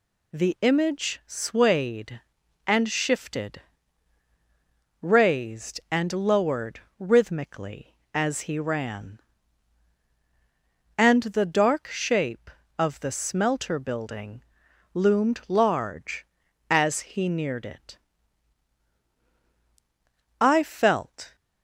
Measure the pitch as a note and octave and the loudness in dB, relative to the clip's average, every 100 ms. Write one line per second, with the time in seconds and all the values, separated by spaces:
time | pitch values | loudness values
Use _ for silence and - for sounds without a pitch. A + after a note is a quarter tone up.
0 | _ _ _ D3+ F3+ - A#3+ C#4 D#4+ C#4+ | _ _ _ -2 -2 2 2 4 2 -2
1 | - - _ - - A3 A#3+ D#3+ B2+ A2 | -8 -8 _ -12 -4 2 4 4 -2 -8
2 | G#2+ A#2+ _ _ _ _ - G#3+ A3+ - | -12 -16 _ _ _ _ 0 0 2 -2
3 | - B3 - B2+ G#2 - _ _ _ _ | 0 -2 -2 -8 -8 -12 _ _ _ _
4 | _ _ _ _ _ _ _ _ _ _ | _ _ _ _ _ _ _ _ _ _
5 | D#3+ A3+ G#3+ C#3 A#2 A2 - - _ E3 | 2 4 4 0 -6 -12 -14 -16 _ -4
6 | F3 F3+ G3+ G#3 E3+ B2+ A2+ - _ _ | -2 -2 2 2 2 -2 -6 -12 _ _
7 | F#3 A#3+ A3 D#3+ C#3+ - G2 A2 - _ | 4 4 4 -6 -8 -12 -14 -14 -20 _
8 | _ D#3 D3+ D3 - D3+ D#3 D#3 B2+ G#2 | _ -4 -4 -4 -6 -6 -4 -4 -4 -8
9 | G2+ G#2+ _ _ _ _ _ _ _ _ | -12 -18 _ _ _ _ _ _ _ _
10 | _ _ _ _ _ _ _ _ _ - | _ _ _ _ _ _ _ _ _ 4
11 | A#3 A#3+ A#3 G#3+ F#3+ G3+ G#3+ D4+ - - | 6 6 2 -2 0 4 4 2 -4 -10
12 | - A3+ C#3 A2+ - - _ - D#3+ - | 0 0 0 -6 -18 -20 _ -2 -2 -2
13 | C#3 - - F#3 G#3+ C4 - D3+ C3 A#2+ | -8 -6 -6 0 0 -2 -4 -6 -4 -8
14 | A2 A2 G#2 A2+ _ _ _ _ _ F3+ | -8 -12 -12 -16 _ _ _ _ _ 0
15 | G3 G#3 A3 A#3 - G3 A3+ D#3 A2 D#2+ | 2 4 2 -2 -2 2 2 2 -4 -10
16 | - - _ _ _ _ _ D#3+ D3+ - | -12 -14 _ _ _ _ _ 2 2 -2
17 | - - F#3 E3 D3 B2 G#2+ - - - | -8 -4 -2 -2 -4 -6 -10 -16 -20 -20
18 | _ _ _ _ _ _ _ _ _ _ | _ _ _ _ _ _ _ _ _ _
19 | _ _ _ _ _ _ _ _ _ _ | _ _ _ _ _ _ _ _ _ _
20 | _ _ _ _ B3+ D#4 D4+ - G#3+ C#3 | _ _ _ _ 4 4 0 2 2 2
21 | - - - _ _ _ | -4 -18 -20 _ _ _